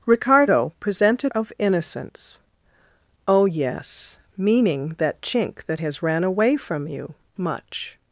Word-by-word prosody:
Ricardo 265 - +5
presented 210 +7 +2
of 220 -1 -3
innocence. 185 -5 -3 0.9
"Oh, 195 0 +6
yes 150 -9 -3 0.2
meaning 190 - +1
that 155 -2 -1
Chink 240 -4 -3
that 160 0 -4
has 150 -3 -5
ran 165 0 0
away 215 +8 +3
from 150 - -5
you. 150 +1 -10 0.2
Much!" 175 -5 -6
190 Hz, 120 wpm, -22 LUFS, 160-220 Hz, 0.9 s, Oh